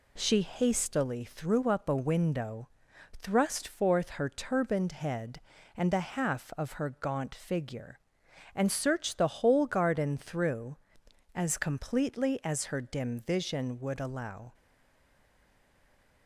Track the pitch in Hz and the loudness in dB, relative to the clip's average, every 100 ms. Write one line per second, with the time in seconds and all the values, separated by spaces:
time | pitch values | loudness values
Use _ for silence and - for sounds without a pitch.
0 | _ - - 214 185 - 247 233 - 156 | _ -4 2 4 2 0 2 2 0 0
1 | 131 120 120 - 160 226 247 202 - 139 | 0 -2 -8 -8 0 2 4 0 2 0
2 | 131 165 165 131 110 113 120 _ _ - | 2 2 2 0 -4 -8 -14 _ _ -20
3 | - - - 214 302 - - - 196 175 | -18 -12 2 2 4 -2 -10 0 4 4
4 | 175 - 139 - - 262 247 196 185 147 | 2 -4 -4 -4 -2 0 2 0 0 -2
5 | 147 120 113 127 - - - - 180 190 | -4 -4 -6 -12 -18 -20 -18 0 2 2
6 | 165 - 247 131 - - 151 - 147 131 | 0 -2 -2 -2 -6 -6 -6 -4 -6 -4
7 | 143 135 131 - - 180 135 123 - - | -4 -2 -4 -10 -4 -4 -2 -10 -12 -20
8 | _ _ _ - - - 196 - 277 330 | _ _ _ -20 -10 0 2 4 2 2
9 | - - 165 - 226 269 294 196 170 156 | -2 0 0 4 6 6 4 2 4 4
10 | 143 143 - 165 175 113 117 151 _ - | 0 -2 -4 0 0 0 -6 -14 _ -20
11 | - - _ - 175 - 160 139 - 247 | -20 -20 _ -2 -2 0 -2 -2 0 0
12 | 277 - 269 269 160 147 - 139 123 143 | 0 0 0 0 -2 -4 -2 -4 -4 -4
13 | 123 120 - 185 175 147 131 123 135 135 | -2 -4 -2 -2 0 -2 -4 -4 -6 -4
14 | 131 131 113 98 117 - _ _ _ _ | -6 -6 -8 -10 -16 -20 _ _ _ _
15 | _ _ _ _ _ _ _ _ _ _ | _ _ _ _ _ _ _ _ _ _
16 | _ _ | _ _